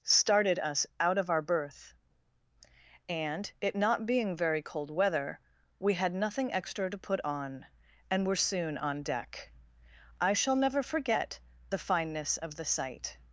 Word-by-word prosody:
started 205 -4 +6
us 150 -2 +1
out 175 +3 +3
of 190 -2 +1
our 160 -2 +3
berth; 150 -4 -3 1.1
and, 160 +2 -3
it 200 0 -1
not 220 +2 +2
being 230 -7 +1
very 160 -2 +1
cold 150 0 -7
weather, 160 -4 0 0.4
we 200 +1 +2
had 180 0 0
nothing 215 +6 -1
extra 185 +1 -2
to 205 - -7
put 195 0 -2
on, 140 -2 -5 0.5
and 190 0 +2
were 195 - +2
soon 170 -6 +1
on 145 0 -3
deck. 140 - -6 0.7
I - - +4
shall 265 +6 +3
never 270 +1 +2
forget 260 - -1 0.3
the - - -2
fineness 160 -5 0
of 160 -2 -8
the 165 - -7
sight. 130 - -2
180 Hz, 155 wpm, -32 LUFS, 155-205 Hz, 1.1 s, started